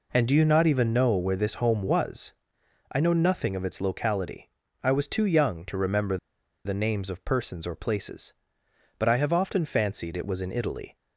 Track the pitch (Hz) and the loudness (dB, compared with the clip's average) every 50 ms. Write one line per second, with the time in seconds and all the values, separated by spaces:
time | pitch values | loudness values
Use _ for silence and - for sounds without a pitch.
0 | _ _ - 127 120 120 139 151 156 156 151 156 170 165 143 127 120 113 113 120 | _ _ 0 0 2 4 4 4 4 6 4 4 4 4 4 4 2 2 4 4
1 | 131 123 107 92 87 95 95 92 104 104 - - 120 117 113 107 95 95 160 180 | 4 4 2 2 2 0 0 2 0 -2 -2 0 0 2 2 2 0 0 0 0
2 | - - - - - - _ _ _ _ _ _ _ _ _ _ _ _ - 135 | 0 -4 -6 -12 -12 -14 _ _ _ _ _ _ _ _ _ _ _ _ -2 0
3 | 160 175 170 170 165 180 185 - - 104 95 92 92 92 - - 95 95 92 - | 2 4 4 4 4 2 2 0 -2 -2 -2 -2 -2 -4 -2 0 -2 -2 -2 0
4 | - 113 104 98 92 80 - - - _ _ _ _ _ _ _ - 127 135 139 | -2 0 0 0 -2 -4 -8 -12 -16 _ _ _ _ _ _ _ -2 0 0 0
5 | 139 - - - 214 202 165 156 147 117 87 80 82 - - 95 95 92 101 104 | -2 -2 -2 0 0 4 4 4 2 2 -2 -6 -8 -6 -2 0 0 2 2 0
6 | 104 98 95 92 _ _ _ _ _ _ _ _ _ 98 98 101 107 113 110 101 | 0 0 -2 -4 _ _ _ _ _ _ _ _ _ -4 -2 0 0 0 -2 -2
7 | 95 98 90 - _ - 131 127 - - - 85 80 87 82 - - 120 107 101 | -4 -6 -6 -6 _ -2 -2 -2 -2 -4 -8 -8 -6 -8 -8 -4 -2 -2 -2 -2
8 | - - - - - - _ _ _ _ _ _ _ _ _ _ _ _ _ _ | -4 -8 -12 -12 -14 -16 _ _ _ _ _ _ _ _ _ _ _ _ _ _
9 | 110 110 120 123 143 143 170 175 190 - - 185 165 - - 120 107 101 - - | 0 2 2 2 2 0 2 0 0 0 -2 -2 -2 0 0 0 0 0 -2 -4
10 | - 85 82 87 - 95 95 92 92 92 - 120 113 90 69 64 - - _ _ | -6 -4 -4 -4 -4 -4 -4 -4 -4 -4 -4 -4 -4 -4 -4 -6 -10 -12 _ _
11 | _ _ _ | _ _ _